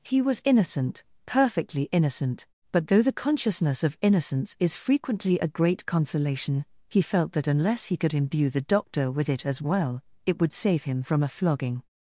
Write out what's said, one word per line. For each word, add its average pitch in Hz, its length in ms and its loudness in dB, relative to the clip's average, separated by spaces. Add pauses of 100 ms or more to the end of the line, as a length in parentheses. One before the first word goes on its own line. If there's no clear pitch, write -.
He 262 180 0
was 262 220 0
innocent, 190 600 2 (220)
perfectly 220 640 0
innocent; 143 540 0 (260)
but 170 160 0
though 202 140 6
the 247 120 2
consciousness 196 720 0
of 156 180 -2
innocence 170 580 0
is 175 160 0
frequently 214 640 0
a 160 80 -2
great 170 380 0
consolation, 147 800 -2 (220)
he 202 140 2
felt 170 320 0
that 147 140 -2
unless 156 380 0
he 175 120 -2
could 156 160 0
imbue 143 360 0
the 139 120 -2
Doctor 147 500 -2
with 143 180 -2
it 135 160 -4
as 139 160 -4
well, 143 400 -2 (240)
it 180 140 -2
would 160 140 0
save 180 320 0
him 131 200 -4
from 147 220 0
a 143 40 0
flogging. 135 540 -2 (220)